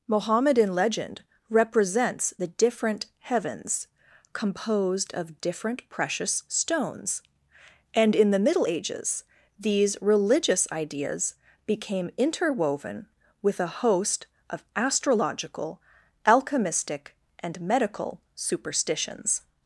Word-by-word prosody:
Mohammedan 225 0 +4
legend 185 +5 -1 0.3
represents 225 0 +2
the 180 -3 -4
different 225 +4 0
heavens 235 -4 -2 0.5
composed 195 -2 -1
of 165 -3 -8
different 220 +8 -5
precious - - -1
stones, 330 -1 -1 0.7
and 220 -1 +5
in 215 -1 +6
the 195 - +3
Middle 355 - +3
Ages - - -2 0.4
these 205 -1 +2
religious 210 - +4
ideas 150 -2 -3 0.3
became 195 -4 -3
interwoven 230 - -1 0.3
with 200 -2 0
a 180 - 0
host 205 +1 +1 0.2
of - - -9
astrological, - - 0 0.4
alchemistic, 215 - +3 0.3
and 175 +1 -8
medical 220 +4 -1
superstitions. - - -1
210 Hz, 90 wpm, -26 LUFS, 185-235 Hz, 0.7 s, in